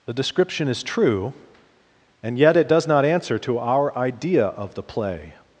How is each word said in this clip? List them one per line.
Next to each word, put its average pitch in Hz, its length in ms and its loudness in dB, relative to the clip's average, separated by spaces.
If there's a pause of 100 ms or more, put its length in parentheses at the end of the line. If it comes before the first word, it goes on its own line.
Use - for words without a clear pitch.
The 123 80 -8
description 151 540 -2
is 123 160 -4
true; 127 500 0 (880)
and 120 140 -6
yet 156 200 6
it 156 100 4
does 160 200 2
not 147 180 4
answer 160 340 -2
to 120 200 -4
our 131 380 0
idea 127 480 0
of 95 300 -6
the 98 80 -10
play. 85 500 -6 (260)